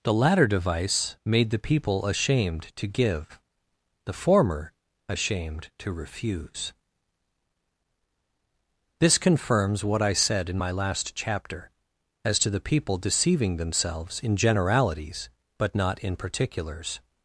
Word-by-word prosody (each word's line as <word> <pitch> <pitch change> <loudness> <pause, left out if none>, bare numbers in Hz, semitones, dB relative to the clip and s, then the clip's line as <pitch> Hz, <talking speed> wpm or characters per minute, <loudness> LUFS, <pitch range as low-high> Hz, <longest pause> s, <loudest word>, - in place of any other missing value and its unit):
The 115 - +2
latter 145 - +5
device 95 -1 0
made 115 +1 +2
the 115 - 0
people 105 -6 -1
ashamed 100 - 0
to 105 - -5
give, 100 -7 -2 0.7
the - - -6
former 75 +1 +3 0.3
ashamed 80 -1 -4
to 100 - -7
refuse. 85 +3 -7 2.3
This 165 0 +8
confirms 105 - +2
what 105 +1 0
I 105 -1 +2
said 95 -1 +3
in 90 - -4
my 90 -1 -2
last 95 0 -3
Chapter, - - -6 0.5
as 105 -1 +3
to 110 - +4
the 100 -1 -2
people 140 -11 -1
deceiving 100 - +2
themselves 85 +2 -2
in 110 -4 -1
generalities 100 - +1 0.3
but - - -2
not 95 0 -1
in 95 -3 -5
particulars. 90 -6 -5
100 Hz, 120 wpm, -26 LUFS, 90-110 Hz, 2.3 s, This